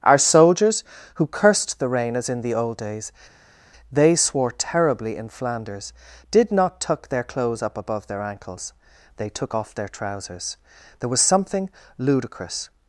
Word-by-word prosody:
Our 140 - +8
soldiers, 175 +9 +6 0.3
who 165 -3 0
cursed 205 +7 +3
the 130 - -2
rain 120 -1 -2
as 125 -1 -2
in 125 -2 -4
the 120 -1 -3
old 115 0 -3
days, 105 -1 -9 0.8
"they 150 +5 +5
swore 130 -6 +2
terribly 120 -7 0
in 110 +1 -11
Flanders" 110 - -8 0.4
did 220 0 +4
not 185 -2 +2
tuck 160 -3 -3
their 125 -3 -3
clothes 120 -3 -4
up 110 - -5
above 105 +1 -7
their 100 0 -7
ankles. 100 -3 -10 0.4
They 105 - -6
took 110 +2 -6
off 110 -2 -5
their 105 -3 -7
trousers. 100 -3 -8 0.4
There 125 - -5
was 125 -1 +3
something 190 0 +3 0.3
ludicrous 130 -2 -3
120 Hz, 160 wpm, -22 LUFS, 110-160 Hz, 0.8 s, Our